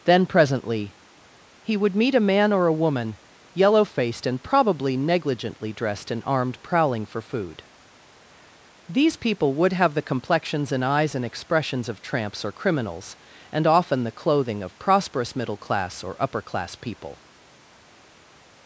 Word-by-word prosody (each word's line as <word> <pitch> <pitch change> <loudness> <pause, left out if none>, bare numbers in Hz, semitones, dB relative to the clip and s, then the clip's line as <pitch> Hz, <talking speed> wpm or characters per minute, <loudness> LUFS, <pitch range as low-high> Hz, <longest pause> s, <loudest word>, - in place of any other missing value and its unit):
Then 180 +1 +7
presently 125 - +1 0.7
he 220 -1 -1
would 205 -1 +1
meet 240 +6 +3
a - - +7
man 205 0 +4
or 190 -3 +3
a 165 - +4
woman, 135 -10 -1 0.4
yellow 205 +4 +6
faced 120 - -3
and 130 -1 -2
probably 180 - +2
negligently 135 -8 -2
dressed 105 -1 -5
and 115 -2 -5
armed 125 -3 -1
prowling 145 - +1
for 115 +2 -8
food. 105 - -9 1.3
These 300 - +3
people 185 - 0
would 180 +6 +2
have 180 -4 +3
the 150 - -1
complexions 145 +2 -2
and 130 -2 -1
eyes 145 +2 +1
and 130 - -3
expressions 130 +1 -2
of 115 -5 -8
tramps 105 -7 -5
or 105 - -5
criminals, 120 - -3 0.4
and 155 +2 0
often 155 -6 +4
the 115 - -5
clothing 125 - -1
of 90 - -13
prosperous 190 -12 +1
middle 115 -5 -5
class - - -4
or - - -11
upper - - -2
class - - -7
people. - - -12
145 Hz, 150 wpm, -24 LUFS, 120-180 Hz, 1.3 s, Then